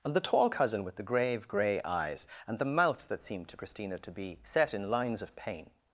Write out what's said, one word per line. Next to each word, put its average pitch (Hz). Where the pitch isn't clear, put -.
And 147
the 185
tall 240
cousin, 110
with 92
the 107
grave 120
grey 101
eyes, 78
and 110
the 139
mouth 151
that 90
seemed 92
to -
Christina 95
to 87
be 92
set 156
in 101
lines 117
of -
pain? 87